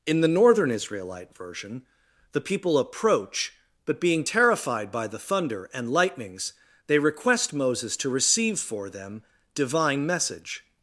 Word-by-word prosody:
In 155 +1 +1
the 165 - +5
Northern 200 - +5
Israelite 95 -4 -8
version, 100 +8 -12 0.5
the 145 - -2
people 185 -5 0
approach, - - 0 0.3
but 155 - -3
being 165 -3 +2
terrified 195 - +2
by 115 -2 -4
the 110 0 -12
thunder 195 - -3
and 125 -2 -6
lightnings 165 - -1 0.3
they 150 0 +4
request 235 +10 +1
Moses 125 -5 -2
to 135 - -3
receive 205 - +3
for 100 -3 -6
them 100 +2 -14 0.3
divine 145 0 0
message. 180 -1 -3
145 Hz, 140 wpm, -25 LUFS, 110-175 Hz, 0.5 s, the